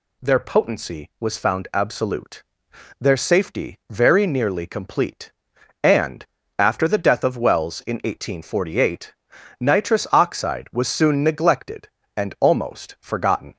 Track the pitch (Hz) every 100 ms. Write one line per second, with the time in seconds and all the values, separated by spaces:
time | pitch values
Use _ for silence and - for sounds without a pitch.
0 | _ _ 127 131 - 165 160 107 - 80
1 | - _ 110 - 110 92 90 98 104 -
2 | 107 80 - - _ _ _ - - _
3 | 135 135 - 175 202 101 65 - _ 104
4 | 120 180 196 135 107 90 87 107 92 -
5 | 127 _ - _ _ _ _ _ 160 175
6 | 71 60 - _ _ - 101 - 165 196
7 | 160 123 131 123 117 85 80 - - 117
8 | 117 - - 87 - 107 85 95 120 87
9 | - _ _ - - - 123 180 - 220
10 | - 143 175 - 87 64 - 113 127 -
11 | 156 143 151 151 165 139 - - - _
12 | _ - 101 - 143 147 76 - - -
13 | - 101 98 92 71